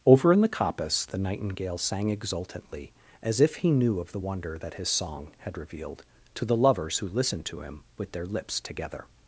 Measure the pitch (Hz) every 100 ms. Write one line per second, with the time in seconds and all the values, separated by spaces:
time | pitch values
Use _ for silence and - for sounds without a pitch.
0 | - 135 170 190 220 - 95 - 78 -
1 | - 95 95 98 101 95 92 87 - 98
2 | 104 104 104 87 90 - - 73 69 _
3 | - - 113 113 156 - 175 139 120 95
4 | 87 101 92 95 85 80 85 - 90 -
5 | 85 71 73 - - 82 78 80 76 69
6 | - - - - 113 117 131 95 80 -
7 | 98 104 127 85 - - 73 73 - -
8 | 98 87 90 104 - - - 80 80 -
9 | - _